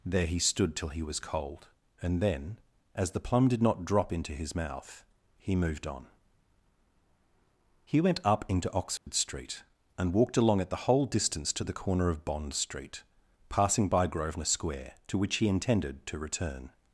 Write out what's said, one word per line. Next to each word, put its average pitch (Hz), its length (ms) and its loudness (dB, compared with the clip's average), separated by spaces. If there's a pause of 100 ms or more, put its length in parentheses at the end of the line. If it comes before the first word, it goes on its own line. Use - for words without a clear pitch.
There 90 200 2
he 85 140 -2
stood 87 360 2
till 82 140 -6
he 78 140 -6
was 76 160 -6
cold, 73 480 -6 (340)
and 87 200 0
then, 90 380 -2 (360)
as 92 160 0
the - 80 -4
plum 127 280 4
did 120 140 2
not 110 240 2
drop 98 260 2
into 80 200 -2
his 73 240 -6
mouth, 71 500 -6 (320)
he - 180 0
moved 82 300 2
on. 67 220 -8 (1800)
He 147 160 2
went 175 220 4
up 104 260 4
into 92 240 2
Oxford - 400 -4
Street, - 500 -6 (340)
and 90 160 0
walked 110 240 4
along 113 220 6
it 92 120 -2
the - 140 -6
whole 135 200 4
distance - 480 -2
to - 120 -6
the 80 100 -6
corner 90 340 0
of 78 160 -2
Bond 76 300 -6
Street, - 480 -8 (460)
passing 101 400 2
by 92 180 4
Grosvenor 78 400 -4
Square, 69 480 -4 (140)
to 104 100 -2
which 98 180 0
he 110 120 2
intended 87 580 0
to 80 120 -8
return. 73 520 -6 (240)